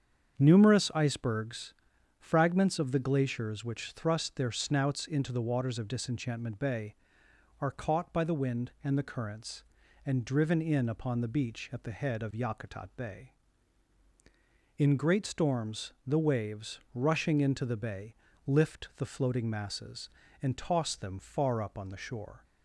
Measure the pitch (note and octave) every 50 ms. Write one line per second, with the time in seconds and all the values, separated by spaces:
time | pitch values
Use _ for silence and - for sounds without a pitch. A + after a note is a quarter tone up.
0 | _ _ _ _ _ _ _ - C3+ D3+ E3+ G3 G#3 G#3+ G#3 G3 - - - D#3
1 | D3+ C#3+ - - - B2+ A2 A2 A2 A2+ A#2+ - - - _ _ _ _ _ _
2 | _ _ _ _ - - - D#3+ E3 F3 F3 F#3+ G3 F#3 - - D3+ B2+ B2+ C#3+
3 | B2 C3 C#3 C#3 C3+ C3+ - - A#2 G#2+ G#2+ G#2 A2+ A#2+ A2 - - - - -
4 | - D#3+ E3 D#3+ - - _ - C3 A#2+ - - - - D3 C#3 C3+ C#3+ C#3 -
5 | - - E3 C#3 B2+ A#2+ A#2+ B2 A2+ A#2 A#2+ B2 B2+ C3 A#2 A#2+ A2 G2+ C3 A#2
6 | - - B2 A2+ - C3 A#2 A#2 A#2 A#2 G#2+ - C#3+ C3+ B2 A2+ G#2+ G#2 - _
7 | _ _ _ _ _ _ _ _ _ _ _ _ - C3 - - - - D#3 E3
8 | F3 _ - E3+ E3 D#3+ E3+ C#3+ C3+ B2+ A#2+ A#2+ B2 - - _ - C#3 C#3 C#3+
9 | C#3 - - B2+ A2+ G#2 G#2 A2 A2+ - - - - _ _ _ _ _ _ _
10 | - C#3 C3+ B2+ A2+ - B2+ D3 D#3 D#3 F3 D#3+ D#3+ E3 D3+ C#3 B2 A#2 A2 -
11 | - B2+ A#2+ A#2+ A#2+ A#2 A#2 D3 C3+ A#2 G#2+ - - - - A#2 - A2+ G2+ -
12 | D3 C#3 A#2+ A2 A#2 G#2+ G2 A2 B2 A2 - - - - - - - G2 _ -
13 | B2+ G#2+ F#2+ - C3 B2+ _ _ _ _ _ _ _ _ _ _ _ _ _ _
14 | _ _ _ _ _ - _ _ _ _ _ _ _ _ _ - D3+ C#3+ C#3+ B2
15 | C#3 D#3+ F#3 G#3+ - - - - E3+ D3 C3 A#2+ A2 A2 A2 - - - - _
16 | _ B2+ C#3+ D#3+ D#3+ D3+ C#3 A#2+ G#2+ G#2+ G#2+ G#2+ A2 - - - _ _ - A#2+
17 | B2+ D#3 D#3+ D3+ - F3 D3+ D3 C#3+ C3+ C3+ - C#3 A#2 A#2+ G2+ A#2 A2+ G2+ F#2+
18 | G#2 A2+ - _ _ _ _ _ _ - C3+ D3+ D#3 - - - - - _ -
19 | B2 - - - C3+ B2+ A#2+ B2+ A2+ A2+ A2 G#2 G#2 G2+ - - G#2+ A2 A#2 -
20 | - - _ - - - - - - C3+ B2 - - - F3 E3+ D3+ - - -
21 | - F#2+ F#2+ F#2+ - - - - C#3+ C3 A#2+ A2+ G#2+ F#2+ _ G#2+ G2 F#2+ G2 F#2+
22 | - - C3+ A2 G2+ - - - _ _ _ _